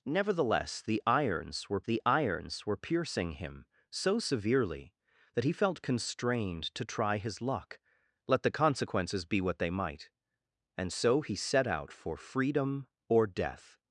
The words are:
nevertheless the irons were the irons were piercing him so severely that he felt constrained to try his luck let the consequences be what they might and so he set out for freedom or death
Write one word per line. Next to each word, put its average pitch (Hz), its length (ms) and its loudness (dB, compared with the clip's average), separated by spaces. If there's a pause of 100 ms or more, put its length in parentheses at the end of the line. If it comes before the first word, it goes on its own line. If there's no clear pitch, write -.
nevertheless 151 760 2
the 110 240 0
irons 95 640 0
were 98 120 0
the 113 220 -2
irons 113 600 0
were 104 120 0
piercing 127 560 -2
him 69 340 -10 (240)
so 202 280 0
severely 104 760 0 (420)
that 117 100 0
he 156 80 2
felt 190 300 0
constrained 113 840 -2 (100)
to 117 100 -6
try 104 340 -2
his 101 220 -6
luck 120 380 -6 (480)
let 131 160 4
the 120 80 4
consequences 107 760 0
be 101 160 2
what 90 180 0
they 85 120 0
might 90 400 -4 (640)
and 92 160 -4
so 123 280 4
he 113 140 -4
set 135 320 0
out 80 260 -4
for 78 240 -8
freedom 139 720 -2 (220)
or 113 180 6
death 85 520 -6 (120)